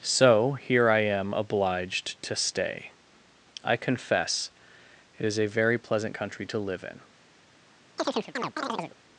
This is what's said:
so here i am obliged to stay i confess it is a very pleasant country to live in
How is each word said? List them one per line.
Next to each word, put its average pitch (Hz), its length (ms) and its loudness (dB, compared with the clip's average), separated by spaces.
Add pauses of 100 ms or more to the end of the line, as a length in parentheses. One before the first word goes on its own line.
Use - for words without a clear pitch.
so 127 560 6
here 120 300 4
i 110 120 4
am 101 340 0
obliged 95 840 -2
to - 120 -6
stay - 520 -4 (800)
i 117 100 2
confess - 720 -2 (720)
it 110 80 -2
is 107 160 0
a 107 60 4
very 113 300 2
pleasant 110 380 -2
country 101 360 -8
to 113 100 -4
live 95 260 -6
in - 220 -14 (2250)